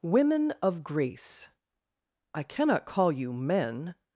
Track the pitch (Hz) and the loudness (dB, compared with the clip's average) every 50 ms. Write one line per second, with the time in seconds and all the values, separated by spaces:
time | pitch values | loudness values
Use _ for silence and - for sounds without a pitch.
0 | - 165 185 254 285 294 311 302 302 302 - - - 190 180 165 147 - 147 151 | 0 4 4 4 4 4 2 2 0 -2 -2 0 0 -2 -2 -2 -8 -4 -2 0
1 | 139 127 - - - - - - - - _ _ _ _ _ _ _ _ _ _ | 0 -2 -4 -10 -12 -12 -12 -12 -14 -16 _ _ _ _ _ _ _ _ _ _
2 | _ _ _ _ _ _ - 151 143 - - - 294 302 226 143 - - - 196 | _ _ _ _ _ _ -10 -10 -10 -8 -2 2 2 4 4 2 0 -2 2 4
3 | 185 175 147 131 131 123 123 123 127 147 185 202 135 113 117 123 156 175 175 _ | 4 4 4 0 -4 -4 -4 -4 -2 0 0 0 0 -2 -4 -6 -8 -10 -12 _
4 | _ _ _ | _ _ _